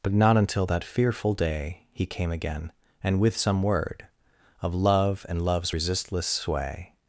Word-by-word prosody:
But 100 Hz, -, -1 dB
not 110 Hz, +2 st, +7 dB
until 100 Hz, -2 st, +2 dB
that 85 Hz, -1 st, -1 dB
fearful 120 Hz, -4 st, 0 dB
day 80 Hz, -2 st, -3 dB
He -, -, -3 dB
came 85 Hz, -2 st, -4 dB
again 80 Hz, 0 st, -6 dB, 0.3 s
and 95 Hz, 0 st, +2 dB
with 115 Hz, +2 st, +3 dB
some 100 Hz, -2 st, +2 dB
word 100 Hz, -1 st, -1 dB, 0.6 s
Of 85 Hz, -, -3 dB
love 100 Hz, +1 st, +3 dB
and 85 Hz, -1 st, -3 dB
love's 90 Hz, -1 st, 0 dB
resistless 90 Hz, +2 st, -2 dB
sway. -, -, -3 dB
95 Hz, 160 wpm, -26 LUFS, 85-100 Hz, 0.6 s, not